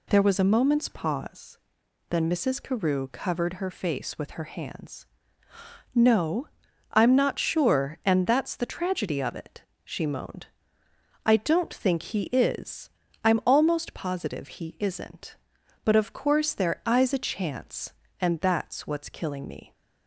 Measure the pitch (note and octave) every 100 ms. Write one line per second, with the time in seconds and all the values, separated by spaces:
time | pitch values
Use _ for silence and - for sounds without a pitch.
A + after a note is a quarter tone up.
0 | _ G3+ G3+ F#3+ F#3+ A3 C4+ D4 - -
1 | D#3+ C#3 - - - - _ _ _ _
2 | _ E3+ E3 F3 B3+ C4 - A#3+ E3 C#3
3 | C3+ - F#3+ E3+ F3 E3+ F#3 - F3+ C#3+
4 | - - D3 - D#3 - C#3+ - - -
5 | - _ _ _ _ - - - _ A#3+
6 | A#3+ A3 D#3+ F#3+ D4+ _ _ _ _ -
7 | A#3+ C4 C#4 - - D#4+ C4+ C#3+ C#3 D#3+
8 | - F#3 F3+ B3 B3+ - B3 - F4+ F#4+
9 | F3+ C#3 B2+ - - - _ _ - -
10 | D3+ C#3+ - F#3 - _ _ _ _ _
11 | _ _ - A3 A3 E4+ E4+ - G3 E3+
12 | - G#3 - B3+ F#3 - - - - _
13 | _ _ A3+ A3+ - C#4 D#4+ E4 - -
14 | F#3 F#3 D#3+ - - - E3 - G3+ -
15 | - - - - _ _ _ _ - G#3+
16 | G#3+ - D4 D4+ D4+ - F3 - - B3
17 | C4 C4 - - E3+ A#2+ - - - _
18 | _ _ F3 E3 F#3 E3 - - - D3
19 | - - D#3+ C#3 C#3 C#2 - _ _ _